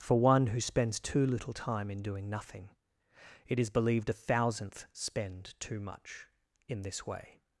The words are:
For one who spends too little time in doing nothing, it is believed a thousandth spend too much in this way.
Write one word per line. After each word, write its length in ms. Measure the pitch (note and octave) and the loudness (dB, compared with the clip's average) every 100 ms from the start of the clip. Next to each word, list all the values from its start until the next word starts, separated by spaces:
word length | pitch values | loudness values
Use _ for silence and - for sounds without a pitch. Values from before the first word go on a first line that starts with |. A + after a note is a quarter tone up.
For 180 | - A#2+ | 4 6
one 280 | B2 C3 B2 | 8 6 6
who 120 | A#2+ | 0
spends 400 | - - A#2 G#2+ | 0 0 0 -2
too 280 | - C#3+ C3+ | 0 2 2
little 260 | A#2+ - | 0 -4
time 380 | A#2 - A2 G2+ | -8 -4 -4 -4
in 100 | G2+ | -6
doing 260 | G#2 G2 G2+ | -6 -6 -6
nothing, 440 | G#2 - G2+ F#2+ _ _ _ _ - - - | -6 -8 -16 -18 _ _ _ _ -20 -20 -20
it 140 | - B2 | -4 0
is 100 | A2+ | 2
believed 400 | B2 A#2 A#2 G#2+ | 4 4 2 0
a 40 | |
thousandth 760 | A2 - A#2+ A#2 A2 G2 - - | -4 0 2 2 0 -8 -10 -16
spend 640 | - - - G2+ F#2 F#2+ - | -8 -6 -4 -6 -8 -14 -12
too 200 | - A2 | -8 -6
much 480 | G2+ F#2+ - - - _ _ _ - | -6 -10 -14 -16 -18 _ _ _ -10
in 140 | A2+ | -8
this 240 | G2 - | -6 -8
way. 360 | - F2+ - - _ _ | -8 -8 -10 -20 _ _